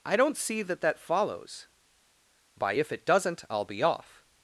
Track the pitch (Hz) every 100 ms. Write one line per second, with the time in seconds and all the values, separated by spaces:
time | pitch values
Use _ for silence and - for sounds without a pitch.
0 | - 180 294 - - 220 185 170 165 -
1 | - 175 190 92 - - - _ _ _
2 | _ _ _ _ _ - 101 110 151 117
3 | - 185 185 170 - 107 101 104 160 -
4 | - - _ _